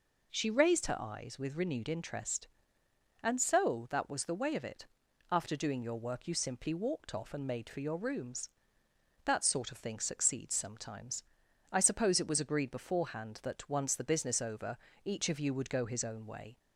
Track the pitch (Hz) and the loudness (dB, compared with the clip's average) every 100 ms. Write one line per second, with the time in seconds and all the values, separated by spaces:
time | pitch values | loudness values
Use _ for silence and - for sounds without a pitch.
0 | _ _ _ - 220 226 330 349 - - | _ _ _ -2 2 6 6 6 2 -2
1 | 110 104 120 - 135 147 180 127 110 165 | -4 -8 -10 -6 -4 0 0 0 0 -4
2 | - 110 107 - - _ _ _ _ _ | -4 -6 -4 -6 -8 _ _ _ _ _
3 | _ _ 226 247 - 339 370 117 117 143 | _ _ -2 0 4 6 6 0 -2 -2
4 | - 139 - 175 277 247 113 - - _ | -2 -4 -2 -2 0 -2 -4 -10 -20 _
5 | _ _ _ 175 - 151 151 131 117 117 | _ _ _ 0 2 0 0 0 -2 -4
6 | 120 123 - 170 - 123 - 165 226 311 | -4 -4 -4 -2 -2 -4 -4 -2 -2 -4
7 | - 104 - 147 135 120 107 - 143 165 | -6 -8 -6 -6 -4 -4 -4 -6 -4 -2
8 | 240 269 123 127 - _ _ _ _ _ | -2 -4 -6 -8 -10 _ _ _ _ _
9 | _ _ - 277 - 139 117 117 117 110 | _ _ 0 2 4 2 -2 -8 -8 -4
10 | - - - 120 107 - 98 110 - 101 | -4 2 2 2 -2 -4 -4 -10 -10 -10
11 | 117 - _ _ _ _ _ 190 190 202 | -8 -10 _ _ _ _ _ 6 6 6
12 | 220 185 165 151 143 151 135 127 - 180 | 4 4 4 2 4 2 0 -4 0 0
13 | 160 113 110 107 131 - - 143 139 - | 0 -4 -8 -6 -8 -8 -2 0 0 -2
14 | 127 160 127 117 117 107 107 120 - - | 2 2 2 0 -2 -4 -6 -6 -14 -8
15 | - 202 - 143 143 131 127 131 117 120 | -4 -2 0 2 2 0 0 0 0 -2
16 | 117 110 107 107 107 123 _ | -4 -6 -10 -12 -14 -18 _